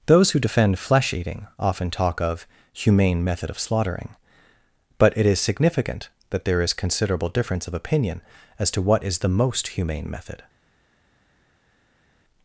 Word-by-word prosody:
Those 175 +5 +8
who 150 - +2
defend 110 -5 +2
flesh 135 +4 +2
eating 100 +4 -8
often 95 -3 -2
talk 90 -1 -2
of 85 0 -3 0.3
humane 95 -4 +3
method 90 -1 -3
of - - -9
slaughtering; 110 -6 -3 0.8
but - - +6
it 110 - +2
is 100 -3 +4
significant 130 - 0 0.2
that - - -4
there 90 -1 +1
is 85 - +2
considerable 90 -1 -1
difference 90 -4 -3
of 90 - -10
opinion 95 - -2 0.4
as - - +1
to - - -2
what 105 +3 +3
is 95 -3 -2
the 100 - -1
most 120 +7 +1
humane 80 -5 -5
method. - - -12
95 Hz, 150 wpm, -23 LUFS, 90-110 Hz, 0.8 s, Those